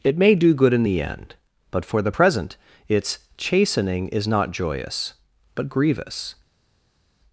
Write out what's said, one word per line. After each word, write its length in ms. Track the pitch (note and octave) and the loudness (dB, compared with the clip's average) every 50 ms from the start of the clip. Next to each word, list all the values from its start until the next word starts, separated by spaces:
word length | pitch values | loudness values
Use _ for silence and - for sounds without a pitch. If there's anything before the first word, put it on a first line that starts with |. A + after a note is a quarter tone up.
| _ | _
It 140 | C#3 C#3+ | 0 2
may 160 | E3+ F#3+ G#3 A3 | 4 4 4 6
do 220 | E3+ E3+ E3+ D#3 | 6 4 4 4
good 180 | C3+ C3 B2 B2 | 6 4 4 4
in 100 | A#2+ | 2
the 200 | A#2 G#2 F#2 E2+ | 2 2 0 0
end, 340 | C#2+ - - - - - - _ _ _ _ _ _ _ | -2 -4 -6 -12 -14 -20 -20 _ _ _ _ _ _ _
but 140 | - F#2 - | -4 -4 -4
for 160 | - - G#2+ | -2 -2 -2
the 120 | G2 G#2 | -2 -2
present 480 | F#2+ - E3+ F3+ - G#2+ D2+ - - _ _ _ - _ _ _ | 0 2 2 2 2 0 -4 -6 -12 _ _ _ -20 _ _ _
its 320 | G#2+ G#2 - - - - _ _ _ - | 0 0 0 -4 -12 -12 _ _ _ -10
"chastening 680 | - - F3+ F#3+ G#3 - - A#2 G2+ F#2 F#2 F2+ F#2+ - | -6 -2 2 2 2 2 0 -2 0 0 -2 -2 -4 -4
is 180 | - A2 G#2 | -4 -4 -2
not 240 | A2 A2 G#2 F#2+ - | 0 0 0 0 -2
joyous, 640 | F2 - F#2 D#2+ C#2+ C2 - - - - - - - _ _ _ _ _ _ _ _ | -4 -6 -4 -4 -4 -6 -8 -8 -8 -10 -10 -10 -14 _ _ _ _ _ _ _ _
but 140 | - C#3+ C#3 | -8 -8 -4
grievous." 680 | - C3 C#3+ D#3+ C3+ - - - - - - - - _ _ _ _ _ _ _ _ _ _ _ _ _ _ _ _ _ _ _ | -2 0 0 0 0 -2 -6 -12 -12 -14 -14 -14 -16 _ _ _ _ _ _ _ _ _ _ _ _ _ _ _ _ _ _ _